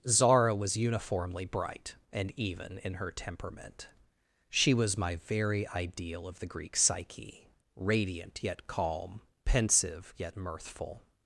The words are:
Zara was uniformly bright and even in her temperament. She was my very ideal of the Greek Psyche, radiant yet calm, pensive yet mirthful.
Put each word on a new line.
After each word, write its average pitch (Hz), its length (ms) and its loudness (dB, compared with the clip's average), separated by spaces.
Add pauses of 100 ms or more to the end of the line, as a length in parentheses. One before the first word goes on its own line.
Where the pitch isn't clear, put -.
Zara 120 480 8
was 101 220 0
uniformly 95 680 0
bright - 500 -6 (160)
and 101 240 -4
even 95 440 -4
in 95 160 -6
her 90 160 -6
temperament. - 800 -10 (600)
She - 240 4
was 113 240 4
my 87 180 -2
very 104 540 0
ideal 87 580 -6
of 90 120 -12
the 90 80 -8
Greek 80 280 -8
Psyche, - 760 -2 (260)
radiant 95 680 0
yet 92 240 -6
calm, 90 540 -2 (240)
pensive 92 720 2
yet 85 180 -6
mirthful. - 680 -8 (220)